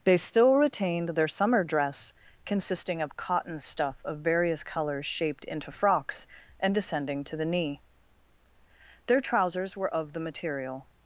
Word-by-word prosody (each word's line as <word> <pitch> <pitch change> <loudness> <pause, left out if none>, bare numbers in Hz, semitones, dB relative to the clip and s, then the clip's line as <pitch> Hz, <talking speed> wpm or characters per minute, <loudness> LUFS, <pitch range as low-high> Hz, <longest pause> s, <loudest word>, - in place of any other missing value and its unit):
They 185 -1 +6
still 235 +9 +7
retained 190 -12 +1
their 160 -1 +1
summer 200 +7 +4
dress, 140 -8 0 0.3
consisting 185 -4 +2
of 150 -2 -5
cotton 175 -3 -3
stuff 140 -1 +1
of 150 - -7
various 165 0 +1
colors 145 -3 -5
shaped 150 -3 -2
into 150 -2 -8
frocks, 200 -1 +1 0.3
and 195 0 +1
descending 145 -8 -1
to 155 - -6
the 155 - -3
knee. 165 -4 -3 1.2
Their 250 +2 +4
trousers 190 -6 0
were 190 -1 -3
of 155 -2 -4
the 165 - -7
material. 140 -5 -7
165 Hz, 145 wpm, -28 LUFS, 150-190 Hz, 1.2 s, still